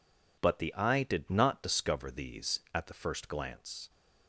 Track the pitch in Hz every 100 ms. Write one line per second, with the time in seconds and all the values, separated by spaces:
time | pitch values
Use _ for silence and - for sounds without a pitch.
0 | _ _ _ _ 87 - 78 - 107 135
1 | 135 82 - 95 131 - 87 - - 73
2 | 67 64 64 58 - - _ - - -
3 | 85 71 - 78 65 57 - - - _
4 | _ _